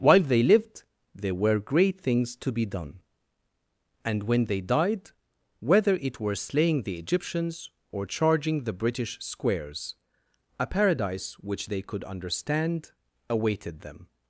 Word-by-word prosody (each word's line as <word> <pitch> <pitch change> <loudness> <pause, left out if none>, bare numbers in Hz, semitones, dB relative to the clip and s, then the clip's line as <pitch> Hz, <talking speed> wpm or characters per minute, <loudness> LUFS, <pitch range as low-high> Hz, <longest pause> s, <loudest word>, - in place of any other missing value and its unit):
While 155 +8 +9
they 130 -8 +4
lived 220 - +5 0.3
there 95 -1 -3
were 105 +3 +3
great 185 - +2
things 120 -5 0
to 130 -1 -3
be 115 0 0
done; 90 -3 -8 1.0
and 105 -2 -1
when 120 +1 +2
they 100 -2 -2
died, 185 - 0 0.5
whether 195 - +5
it 135 -8 -5
were 105 -1 -1
slaying 150 -1 +1
the 95 -4 -5
Egyptians 170 - -3 0.2
or 100 -1 -4
charging 155 - +1
the 110 - -2
British 115 +4 -3
squares, 75 +2 -4 0.6
a - - 0
Paradise 115 - +1
which 100 +1 -6
they 100 -3 -3
could 100 -1 -7
understand 150 - -3 0.4
awaited 105 -8 -1
them. - - -16
120 Hz, 140 wpm, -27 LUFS, 100-160 Hz, 1.0 s, While